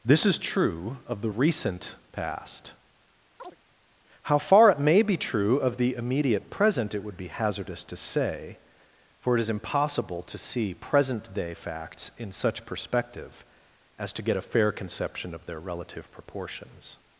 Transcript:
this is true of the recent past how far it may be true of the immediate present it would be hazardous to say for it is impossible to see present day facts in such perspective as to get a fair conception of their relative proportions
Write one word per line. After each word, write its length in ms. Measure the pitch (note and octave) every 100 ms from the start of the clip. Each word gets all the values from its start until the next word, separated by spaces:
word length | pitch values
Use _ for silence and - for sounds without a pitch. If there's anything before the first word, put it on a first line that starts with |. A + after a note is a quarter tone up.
this 220 | A2+ D#3
is 140 | G#3 -
true 580 | - G3 C#3 E2 F#2+ C3
of 160 | - G#2+
the 80 | A2
recent 680 | G2+ D3+ - G2+ F2+ - - _
past 600 | - D#2+ D#2 - - - - _ _ _ _ _ _ A4+ - _ _ _ _ _ _
how 160 | - D3
far 320 | - G3 A3+
it 80 | D3
may 240 | D3 F3+
be 140 | G#3 F3+
true 400 | - A2+ G2+ C#3
of 200 | C3 B2
the 180 | B2
immediate 560 | A#2+ A#2+ C3+ C#3 G2+ -
present 440 | - G#3+ D3 G#2
it 80 | G#2
would 140 | G#2 F2
be 100 | F2+
hazardous 560 | - A2 G2+ F#2 E2+
to 120 | - -
say 640 | - D3+ A#2 D2+ D#2+ - _ _ _ _ _ _
for 180 | B2+ A#2+
it 40 |
is 80 | A2
impossible 760 | G#2 - C#3+ D3 - F#2+ F2
to 160 | - -
see 340 | - B2 G#2
present 600 | F2 - C#3+ C3+ A#2 -
day 200 | G2 E2+
facts 600 | E2+ F2 D#2+ E2 - - -
in 140 | A2
such 340 | - A#2 -
perspective 800 | - F2+ - B2 - E2 C2+ - - _ _ _ _ -
as 140 | G#2
to 100 | -
get 140 | G#2+ F#2+
a 100 | -
fair 240 | A#2+ G#2+
conception 640 | - F#2+ - F2 - F2+
of 120 | E2 -
their 120 | D#2+
relative 500 | F2+ F2 E2+ E2+ -
proportions 880 | - - G2+ F2+ - - F2+ - - _